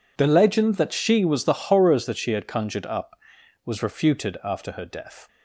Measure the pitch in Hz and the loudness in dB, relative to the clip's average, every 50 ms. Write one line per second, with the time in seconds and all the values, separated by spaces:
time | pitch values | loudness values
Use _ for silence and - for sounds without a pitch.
0 | _ _ _ - 139 147 151 170 208 202 - 226 214 220 208 - 151 - - - | _ _ _ 0 2 4 6 6 4 4 4 2 2 2 2 0 -2 -2 -2 -6
1 | - - 226 220 190 165 147 123 - - 143 - - - 196 196 190 175 151 123 | 0 2 2 2 4 2 0 0 0 -2 -2 -2 0 2 4 6 6 6 4 2
2 | - - 107 - - 127 110 104 - - - 117 107 104 - 104 87 - 110 98 | 0 -4 -8 -6 -4 -2 -4 -4 -4 -4 -6 -4 -4 -4 -6 -8 -6 -6 -6 -6
3 | - _ - _ _ - - - _ _ _ _ _ - 113 104 - 104 - - | -8 _ -18 _ _ -20 -20 -20 _ _ _ _ _ -8 -6 -4 -4 -6 -4 0
4 | - 156 139 - - 104 90 - - 101 95 - - 110 98 - 90 85 - 82 | 0 0 0 0 -4 -8 -8 -6 -6 -6 -8 -6 -8 -12 -12 -12 -14 -12 -12 -14
5 | - - - - - _ _ _ | -14 -14 -20 -20 -20 _ _ _